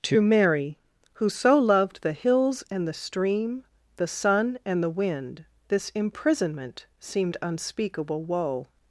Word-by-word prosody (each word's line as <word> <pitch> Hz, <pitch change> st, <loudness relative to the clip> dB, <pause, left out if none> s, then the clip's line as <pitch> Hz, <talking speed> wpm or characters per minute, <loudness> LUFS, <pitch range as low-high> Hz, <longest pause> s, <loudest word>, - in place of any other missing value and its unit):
To 220 Hz, -, +4 dB
Mary, 170 Hz, -9 st, +4 dB, 0.3 s
who 215 Hz, -, 0 dB
so 250 Hz, +8 st, +5 dB
loved 195 Hz, -6 st, +3 dB
the 160 Hz, -, -1 dB
hills 255 Hz, -, +2 dB
and 185 Hz, -3 st, -3 dB
the 160 Hz, -, -4 dB
stream, 210 Hz, +9 st, -2 dB, 0.3 s
the 175 Hz, -, -1 dB
sun 210 Hz, +8 st, +1 dB
and 180 Hz, -3 st, -1 dB
the 170 Hz, -, 0 dB
wind, 165 Hz, -4 st, -4 dB, 0.2 s
this 200 Hz, -1 st, -1 dB
imprisonment 200 Hz, -, -2 dB
seemed 185 Hz, -4 st, -3 dB
unspeakable 165 Hz, -2 st, -4 dB
woe. 160 Hz, -7 st, -3 dB
190 Hz, 135 wpm, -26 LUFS, 160-215 Hz, 0.3 s, so